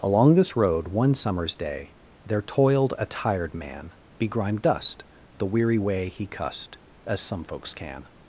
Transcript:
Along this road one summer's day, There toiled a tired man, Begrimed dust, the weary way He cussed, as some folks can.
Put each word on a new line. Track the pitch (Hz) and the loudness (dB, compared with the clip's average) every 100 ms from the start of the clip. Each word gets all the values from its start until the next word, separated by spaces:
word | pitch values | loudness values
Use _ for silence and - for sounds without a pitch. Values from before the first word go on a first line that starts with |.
Along | 101 104 135 | 4 6 8
this | 170 185 | 8 4
road | 120 98 82 80 | 4 2 2 0
one | 101 131 | 0 2
summer's | 135 113 90 82 | 2 0 -2 -4
day, | - 78 69 71 - - - - | -4 -6 -8 -12 -20 -20 -20 -4
There | 107 | -4
toiled | - - 135 135 135 - | 0 2 4 4 0 -2
a | |
tired | 107 - 117 98 82 | -6 -2 -2 0 -4
man, | 87 73 69 80 - - - | -8 -10 -12 -16 -20 -20 -6
Begrimed | 110 113 101 107 | -4 -2 -2 0
dust, | 165 95 - - - - - - | 0 0 -4 -8 -18 -20 -20 -6
the | |
weary | 98 113 117 113 | -2 0 2 0
way | 101 95 92 | 0 -2 -4
He | - 101 | -8 -10
cussed, | - 78 - - - - - - | -8 -6 -6 -8 -14 -20 -16 -6
as | 95 | -2
some | - 95 | -2 -4
folks | 80 73 - | -8 -8 -6
can. | - 80 67 69 - | -6 -8 -14 -16 -20